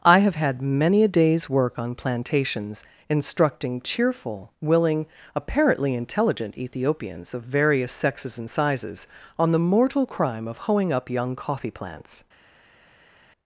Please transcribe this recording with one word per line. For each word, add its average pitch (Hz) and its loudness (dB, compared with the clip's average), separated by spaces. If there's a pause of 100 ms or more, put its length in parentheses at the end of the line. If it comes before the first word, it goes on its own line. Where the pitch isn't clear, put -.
I 175 8
have 202 4
had 139 -2
many 156 4
a 220 6
day's 165 4
work 131 2
on 120 -4
plantations 120 -2 (240)
instructing 139 0
cheerful, 127 -4
willing, 156 2 (300)
apparently 208 2
intelligent 120 -2
Ethiopians 127 -4
of 120 -8
various 135 0
sexes - -4
and 113 -10
sizes 127 -4 (300)
on 165 2
the 165 2
mortal 233 0
crime 113 -4
of 117 -10
hoeing 196 0
up 127 -4
young 123 -4
coffee 131 -8
plants. - -14 (1200)